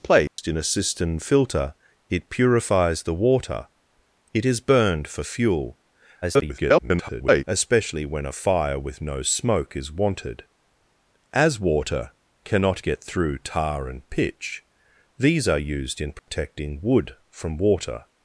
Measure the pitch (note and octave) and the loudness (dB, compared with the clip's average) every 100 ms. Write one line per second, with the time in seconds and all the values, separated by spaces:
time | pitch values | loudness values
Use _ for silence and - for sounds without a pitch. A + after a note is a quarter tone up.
0 | - D#3 D2 - - D#2+ D2+ G2+ F#2+ - | 6 4 4 -4 -4 -2 -2 -2 -2 -2
1 | E2+ E2 - C#3 C3 D#2+ C#2 - _ _ | -2 -2 2 2 2 -2 -4 -8 _ _
2 | _ F2 _ - B2 A#2 - F#2+ F2 D#2+ | _ -6 _ 0 4 4 2 2 2 0
3 | - E2+ A#2 C3 - A1 - _ _ _ | -4 0 2 2 0 -8 -10 _ _ _
4 | _ _ _ A2+ B2 A#2+ - C3+ G#2+ D#2+ | _ _ _ 0 0 0 4 4 6 2
5 | D2 - D#2 - A#2 E2 B1 - _ _ | -4 -8 -8 0 2 2 -2 -12 _ _
6 | _ _ F2+ G#2+ D2+ C2 C#2+ D2+ - F2 | _ _ -4 -2 -4 -4 2 2 4 -2
7 | - A#1 C2+ D2 C2+ - - A#2 - D#2 | -2 -4 2 2 2 -4 2 2 2 -6
8 | D2 D2+ C#2 - G2+ F2+ D2 C#2 C#2+ C#2 | -4 -4 -6 -2 0 2 2 -2 -6 -8
9 | D2+ C#2 C2 - A#2+ G2 C#2 C#2 C#2 D#2+ | -8 -4 -4 -2 0 0 -2 -8 -8 -2
10 | G#2 F#2 - A#1+ - _ _ _ _ _ | -2 -2 -8 -12 -18 _ _ _ _ _
11 | _ _ _ B2+ D#3+ A#2 F#2 D2+ B1+ C#2 | _ _ _ 2 2 2 0 0 0 -4
12 | A#1 _ _ _ - G#2 F#2+ F2+ - C#2+ | -6 _ _ _ -2 2 2 2 -4 -4
13 | - F#2 D#2+ C#2 - E2 D#2 D2 C2 B1+ | -4 -2 0 -2 -4 -2 -2 -2 -6 -10
14 | _ - - - - - _ _ _ _ | _ -2 -2 -4 -12 -12 _ _ _ _
15 | _ - C3+ E3 A2 D2+ D2 C#2+ C2+ - | _ 0 2 4 2 0 0 -4 -4 -6
16 | D2 - _ - D2 - D2 D2 G#2 B2+ | -8 -8 _ -6 -6 -6 -8 -4 2 2
17 | C2 - _ - E2+ D#2 G2+ F#2+ - A1+ | 2 -14 _ -10 -8 0 2 2 -2 -10
18 | - _ | -14 _